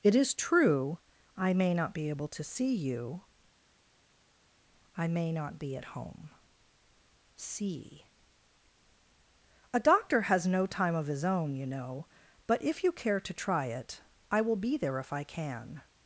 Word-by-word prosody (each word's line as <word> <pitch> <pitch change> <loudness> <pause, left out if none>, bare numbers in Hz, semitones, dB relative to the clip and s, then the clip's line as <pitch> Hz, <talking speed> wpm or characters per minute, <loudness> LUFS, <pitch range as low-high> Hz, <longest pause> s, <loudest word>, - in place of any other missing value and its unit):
It 205 +2 +8
is 265 0 +6
true 160 - +4 0.4
I 185 0 +2
may 185 -1 +4
not 170 +2 0
be 155 -4 -3
able 150 0 -4
to 155 - -8
see 255 - -1
you, 135 - -4 1.7
I 165 -1 -1
may 165 0 0
not 155 -3 -5
be 140 -3 -6
at - - -9
home; - - -12 1.1
see 200 -4 -7 1.7
a 245 - +4
doctor 315 - +6
has 185 -3 +3
no 185 0 +3
time 185 -3 0
of 160 -2 -2
his 145 0 -3
own, 170 -7 0
you 135 0 -6
know, 130 +2 -7 0.4
but 230 +1 +2
if 315 +5 -1
you 365 - +5
care 210 -11 0
to 190 - -8
try 175 -9 0
it, 115 -2 -8 0.3
I 210 +1 +5
will 225 0 +2
be 235 +9 0
there 135 - -2
if 130 - -10
I 145 0 -3
can." 135 -6 -8
170 Hz, 155 wpm, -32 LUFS, 145-205 Hz, 1.7 s, It